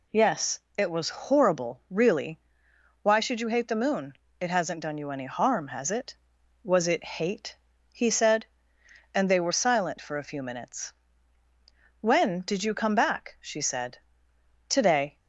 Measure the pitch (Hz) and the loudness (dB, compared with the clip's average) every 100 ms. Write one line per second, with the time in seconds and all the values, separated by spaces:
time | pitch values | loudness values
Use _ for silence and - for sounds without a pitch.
0 | _ 214 214 156 - - _ - 185 165 | _ 2 4 2 -4 -6 _ -4 -2 -2
1 | 156 - - 285 233 151 120 123 _ 190 | -4 -8 2 4 4 2 -6 -10 _ 2
2 | 240 160 127 160 _ _ _ _ _ _ | 4 4 -2 -12 _ _ _ _ _ _
3 | 202 214 - 233 233 240 233 220 262 220 | 2 2 0 -4 0 -2 0 -2 0 -2
4 | 139 - _ _ 175 180 165 170 160 151 | -6 -16 _ _ -2 0 0 -4 -6 -6
5 | 147 135 131 - 233 220 139 127 143 220 | -6 -8 -8 0 2 2 -4 -8 -6 -6
6 | - - _ _ _ _ 202 180 170 170 | -8 -20 _ _ _ _ 0 2 2 -2
7 | - - 165 214 - - _ _ _ - | -4 -6 -4 -4 -12 -18 _ _ _ -2
8 | 240 - 220 220 - _ _ _ _ - | 0 4 2 2 -2 _ _ _ _ -20
9 | _ 196 190 185 170 165 247 240 170 - | _ 0 4 4 2 0 2 2 0 -6
10 | - 147 139 147 127 120 117 - - _ | -8 -8 -6 -8 -8 -10 -12 -14 -14 _
11 | _ _ _ _ _ _ _ _ _ _ | _ _ _ _ _ _ _ _ _ _
12 | 220 294 320 175 180 202 214 208 220 208 | 2 4 4 0 -4 -4 -2 -2 0 2
13 | 302 - - - - 151 - 127 123 - | 2 -2 -10 -18 -12 -6 -4 -4 -6 -10
14 | _ _ _ _ _ _ _ 277 202 151 | _ _ _ _ _ _ _ 2 4 2
15 | 147 _ | 0 _